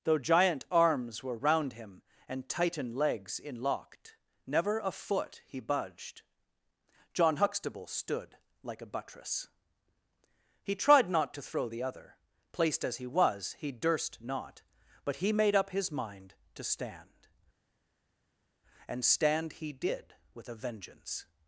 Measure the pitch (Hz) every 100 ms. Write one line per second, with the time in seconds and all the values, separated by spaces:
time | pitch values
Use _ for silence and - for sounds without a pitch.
0 | - 156 127 165 185 143 - 170 165 143
1 | 120 110 131 117 143 160 143 113 107 95
2 | _ _ - 131 127 - 175 160 127 120
3 | 147 117 98 - 143 120 135 113 - -
4 | - _ _ _ - 147 180 220 196 -
5 | - 196 - - _ 131 110 143 95 90
6 | - - _ _ _ _ _ _ _ _
7 | _ - 165 147 196 - 147 104 90 -
8 | - 139 87 - _ _ 120 113 110 110
9 | - - - - - _ _ _ _ _
10 | _ _ _ _ _ _ - 196 - 285
11 | 185 175 139 - - 156 120 113 127 82
12 | 82 _ _ _ _ - 165 - 135 117
13 | 123 151 156 101 - - 147 120 165 156
14 | - - 117 135 131 - _ _ _ -
15 | - 135 196 214 214 196 196 185 190 143
16 | 110 98 95 - _ - 123 - 120 85
17 | 82 _ _ _ _ _ _ _ _ _
18 | _ _ _ _ _ _ _ - - 123
19 | 123 - 151 156 160 - 156 135 180 117
20 | - - _ 120 113 113 123 113 - 76
21 | - - - _